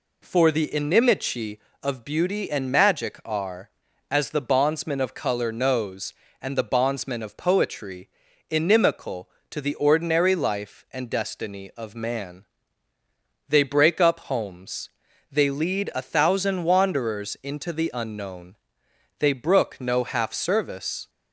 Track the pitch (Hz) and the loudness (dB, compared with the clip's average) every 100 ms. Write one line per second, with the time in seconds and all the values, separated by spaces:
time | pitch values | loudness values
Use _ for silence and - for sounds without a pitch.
0 | _ _ - 180 165 151 151 147 147 196 | _ _ -2 4 4 4 -2 -2 2 4
1 | 254 202 - 123 107 104 _ _ 139 127 | 4 2 -2 -4 -6 -6 _ _ -6 -4
2 | 123 156 180 208 214 143 131 139 202 175 | -4 -2 0 -2 -2 -4 0 4 4 2
3 | 110 - - 107 95 90 98 _ _ _ | -6 -8 -4 -4 -2 -8 -12 _ _ _
4 | _ 147 135 151 120 131 147 160 - 139 | _ -4 0 -4 2 2 2 0 -4 -2
5 | 131 - 143 123 117 113 131 123 104 95 | -2 -2 -2 0 -2 0 0 0 -2 -8
6 | - _ _ _ 135 135 113 123 131 135 | -12 _ _ _ -4 -2 2 2 2 0
7 | - 117 110 - 175 190 147 - 101 92 | -4 -6 -6 -4 2 2 2 -2 -10 -10
8 | 92 _ _ _ _ 156 165 220 190 - | -14 _ _ _ _ 0 4 6 4 0
9 | - 90 - _ _ 156 135 147 147 156 | -8 -8 -10 _ _ -6 -4 2 4 4
10 | 165 160 185 185 123 104 104 - _ 131 | 4 2 2 2 0 -2 -6 -14 _ -10
11 | 123 120 107 - 107 101 98 - 110 110 | -4 -4 -4 -6 -8 -8 -12 -12 -12 -6
12 | 113 120 92 90 _ _ _ _ _ _ | -4 -4 -6 -12 _ _ _ _ _ _
13 | _ _ _ _ _ 147 139 143 156 170 | _ _ _ _ _ 2 4 4 4 6
14 | 170 165 - 127 101 90 98 - - _ | 2 2 -4 -4 -4 -8 -12 -12 -12 _
15 | _ _ _ 139 143 139 170 190 196 127 | _ _ _ 0 2 0 -2 -2 -4 -6
16 | - 160 156 190 190 190 165 185 196 151 | -4 2 2 2 0 0 2 2 2 0
17 | 117 104 101 - 139 147 - 156 165 123 | -2 -4 -6 -10 -8 -6 -6 -4 -4 -4
18 | 110 104 98 92 90 101 _ _ _ _ | -6 -6 -8 -10 -14 -20 _ _ _ _
19 | _ _ 147 131 147 190 - - 123 123 | _ _ 0 0 2 2 2 -4 -2 0
20 | 120 123 113 - - 208 117 95 - - | 0 -2 -2 -4 -2 -2 -2 -8 -8 -10
21 | - _ _ | -14 _ _